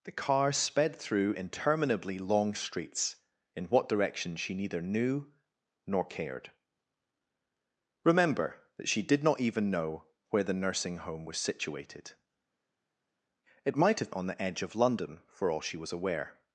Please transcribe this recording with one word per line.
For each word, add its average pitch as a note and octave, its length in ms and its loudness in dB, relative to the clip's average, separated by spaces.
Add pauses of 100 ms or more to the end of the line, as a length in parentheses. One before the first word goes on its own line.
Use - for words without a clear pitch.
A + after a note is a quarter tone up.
The - 80 -12
car C#3 400 2
sped D3 440 2
through G2+ 380 2
interminably G#2+ 840 0
long G#2 380 2
streets - 640 -6 (380)
in F2+ 100 -6
what B2 240 2
direction G2 460 0
she F#2 200 -6
neither G2 260 -4
knew B2 500 0 (540)
nor F#2+ 180 2
cared. C2+ 480 -8 (1500)
Remember D#3+ 540 4 (200)
that - 120 -6
she G#2+ 140 0
did C#3+ 200 2
not D#3 160 4
even A2+ 300 0
know D#2+ 360 -2 (240)
where G#2 140 2
the F#2+ 120 0
nursing F#2 420 -2
home E2 260 -8
was D#2+ 140 -10
situated. - 760 -8 (1500)
It C3 120 0
might F#3+ 240 4
have - 120 -4
on F#2 160 -4
the F#2 140 -6
edge F#2+ 200 -2
of F#2+ 160 -6
London G#2 520 2
for - 220 0
all D#2 120 -2
she - 160 -8
was D#2+ 140 -8
aware. F2 480 -4 (140)